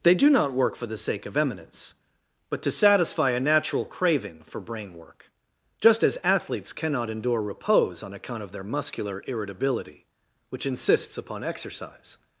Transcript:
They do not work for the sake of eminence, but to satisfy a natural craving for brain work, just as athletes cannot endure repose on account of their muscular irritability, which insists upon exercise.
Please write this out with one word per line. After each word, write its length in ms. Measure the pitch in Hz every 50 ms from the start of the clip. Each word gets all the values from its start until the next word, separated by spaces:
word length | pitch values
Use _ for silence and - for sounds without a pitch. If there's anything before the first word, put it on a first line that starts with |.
| -
They 120 | 165 185
do 140 | 175 269 294
not 240 | 294 220 156 139 127
work 220 | 127 131 113 -
for 120 | - 123
the 100 | 104 110
sake 300 | 104 - - 110 101 -
of 100 | 107 101
eminence, 560 | 143 156 135 104 92 82 - - - - - - _ _ _ _ _ _ _ _ _ _ _
but 140 | 147 131 -
to 80 | 143
satisfy 600 | 135 - 208 202 202 196 170 - - - 143 131
a 80 | 123 123
natural 460 | 131 147 156 151 151 - - 131 110
craving 560 | - - - 185 175 165 127 104 92 82 80 85
for 140 | - - 113
brain 340 | 92 98 113 110 104 95 87
work, 300 | 82 80 - - _ - _ _ _ _ _ _ _ _ _ _ _
just 220 | - 226 214 220
as 160 | 170 139 - - -
athletes 500 | 180 196 190 - - 131 107 95 - -
cannot 360 | - 160 156 143 127 117 110
endure 320 | 110 110 107 123 120 113
repose 600 | 104 104 95 - - - 214 180 123 - 87 -
on 120 | - 98 98
account 280 | - - - 120 113
of 100 | 107 92
their 120 | 98 98 95
muscular 600 | 101 127 147 - - - - 104 101 98 98 -
irritability, 800 | - 127 113 104 98 95 95 131 139 127 107 90 - 76 - _ _ _ _ _ _ _ _ _ _
which 160 | - 123 -
insists 540 | 139 127 123 - 202 175 - - - - 127
upon 240 | - - 110 104 120
exercise. 760 | 160 160 - - - - - 92 76 - - - - - _ _ _ _ _